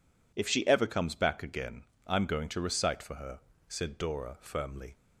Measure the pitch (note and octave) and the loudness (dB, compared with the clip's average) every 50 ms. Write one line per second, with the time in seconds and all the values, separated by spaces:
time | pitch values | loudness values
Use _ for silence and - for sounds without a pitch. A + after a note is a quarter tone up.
0 | _ _ _ _ _ _ _ - G#2 - - C3 - - C#3 C3+ A#2 G#2+ - G2+ | _ _ _ _ _ _ _ -2 0 2 2 2 6 6 6 6 6 0 2 0
1 | F2 D#2+ D2+ - F#2 D#2+ D2+ - - D2 - D2 C2 A#1+ A#1 A#1 - _ _ _ | 0 0 0 2 2 2 2 0 -10 -8 -6 -6 -6 -6 -8 -14 -18 _ _ _
2 | _ - F#2 G2 G2 - D#2+ D2+ D#2 D#2+ - F2+ F2 F2 - - - F2 C#2 - | _ 0 2 2 2 2 0 0 0 -2 -2 -2 -2 0 0 2 2 2 0 0
3 | - - D2 C#2 C#2+ C2+ B1+ - _ - _ _ _ _ - - F2 D#2 C#2+ - | -6 -12 -10 -10 -8 -10 -10 -12 _ -20 _ _ _ _ -6 -6 -6 -6 -4 -4
4 | F2 E2 D2+ C#2+ B1+ B1 C2 - - - - D#2 C#2+ C2+ C2+ C2+ B1+ B1+ C2 _ | -2 -2 -2 -2 -4 -8 -10 -14 -16 -6 -4 -4 -4 -4 -6 -10 -10 -12 -14 _
5 | _ _ _ _ | _ _ _ _